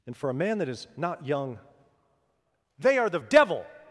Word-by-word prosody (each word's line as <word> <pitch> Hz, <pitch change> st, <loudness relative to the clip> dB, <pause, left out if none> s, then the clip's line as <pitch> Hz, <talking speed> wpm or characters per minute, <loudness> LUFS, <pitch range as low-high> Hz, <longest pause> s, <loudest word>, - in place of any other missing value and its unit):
And 120 Hz, -, -13 dB
for 135 Hz, +4 st, -5 dB
a -, -, -3 dB
man 195 Hz, +11 st, -2 dB
that 170 Hz, -, -3 dB
is 125 Hz, -, -10 dB
not 170 Hz, 0 st, -6 dB
young, 135 Hz, -5 st, -4 dB, 1.2 s
they 265 Hz, +1 st, +4 dB
are 235 Hz, -3 st, +2 dB
the 175 Hz, -, -3 dB
devil! 290 Hz, -, +4 dB
165 Hz, 185 wpm, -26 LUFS, 130-220 Hz, 1.2 s, they